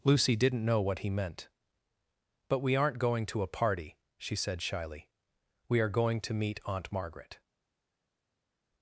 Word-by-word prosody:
Lucy 140 -3 +6
didn't 125 -1 +2
know 115 -2 +4
what 100 -1 0
he 105 - -3
meant. 95 -4 -4 1.0
"But 135 - +2
we 130 0 +2
aren't 140 -3 +2
going 120 -2 +1
to 110 - -2
a 95 - -1
party," 95 -5 -1 0.2
she - - -5
said 90 -2 -2
shyly. 80 -3 -5 0.6
"We 120 -1 +4
are 110 - +2
going 115 +2 +1
to 115 - -4
meet 105 0 -2
Aunt 95 -3 -4
Margaret." 95 -5 -8
110 Hz, 155 wpm, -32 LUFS, 95-120 Hz, 1.0 s, Lucy